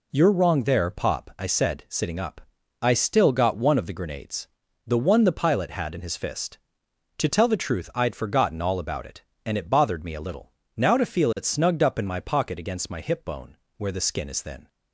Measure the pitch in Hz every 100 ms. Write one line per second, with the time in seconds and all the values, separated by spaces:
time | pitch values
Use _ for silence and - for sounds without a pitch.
0 | _ 135 180 185 180 156 117 123 87 -
1 | 113 69 - - 95 - 101 69 _ -
2 | 87 82 87 - - _ _ _ 120 123
3 | - 220 180 123 117 98 123 139 87 82
4 | 85 69 - - - _ _ _ - 117
5 | 139 226 208 - 165 120 87 - 78 80
6 | 85 - 76 - - - _ _ _ _
7 | _ - 151 - 233 214 - 104 - 123
8 | 123 - 107 135 101 82 87 95 80 71
9 | - - _ _ - 107 85 135 139 85
10 | 82 78 82 73 - _ _ - 131 254
11 | 254 - 139 110 - - 170 160 147 -
12 | 101 90 - 147 120 87 85 92 - 82
13 | - 165 - 71 65 - _ _ 101 92
14 | - - 71 65 80 65 76 _ _